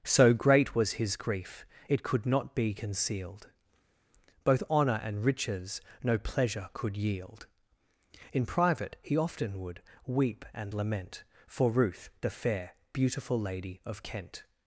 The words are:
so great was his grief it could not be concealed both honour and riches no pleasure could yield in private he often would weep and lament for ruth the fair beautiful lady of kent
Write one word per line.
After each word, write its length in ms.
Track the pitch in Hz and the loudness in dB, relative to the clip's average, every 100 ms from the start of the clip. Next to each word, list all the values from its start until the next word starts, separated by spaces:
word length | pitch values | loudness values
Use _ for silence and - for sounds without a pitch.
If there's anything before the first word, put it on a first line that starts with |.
so 300 | - - 120 | 2 8 8
great 400 | 117 143 139 135 | 8 6 6 6
was 180 | 117 107 | 0 0
his 220 | - 107 | 0 -4
grief 500 | - - 98 - - - - - | -4 -4 -6 -8 -18 -20 -20 -2
it 140 | 139 | -2
could 200 | - 123 | 0 0
not 300 | 117 135 - | 2 0 0
be 180 | - 113 | -2 -2
concealed 760 | 101 104 95 - 101 90 98 - _ _ _ _ _ _ _ _ _ | -2 -6 -4 -4 -4 -6 -12 -20 _ _ _ _ _ _ _ _ _
both 200 | - 131 - | 2 2 2
honour 280 | 151 139 110 | 2 4 2
and 200 | 110 104 | -2 0
riches 600 | 120 131 - 95 92 - - - | 0 0 -4 -4 -6 -12 -14 -6
no 140 | 123 113 | 0 0
pleasure 540 | - - 123 104 92 | 0 0 0 -2 -10
could 240 | - 107 101 | -6 -4 -2
yield 500 | 104 95 92 107 - _ _ _ _ _ _ - - | -2 -2 -8 -16 -20 _ _ _ _ _ _ -20 -4
in 140 | 135 120 | -2 0
private 500 | - 180 160 - - | 2 2 2 -4 -10
he 160 | - 147 | -2 0
often 420 | 165 - 113 98 | 0 -2 -6 -4
would 220 | 90 87 - - - | -8 -10 -18 -16 -4
weep 400 | 127 131 107 - | 0 0 -2 -14
and 200 | - 101 | -10 -6
lament 520 | 104 104 104 92 - - _ | -4 -2 -2 -6 -16 -20 _
for 240 | - - 123 | -20 2 2
ruth 400 | 117 110 - - _ | 4 2 0 -20 _
the 80 | 120 | -6
fair 460 | - 123 101 90 _ _ | -2 -2 -2 -6 _ _
beautiful 480 | 131 131 135 - 123 | 0 0 0 -2 -2
lady 400 | 101 95 92 92 | -2 -4 -8 -10
of 180 | 104 107 | -10 -10
kent 440 | - 104 85 - - _ | -8 -10 -10 -16 -20 _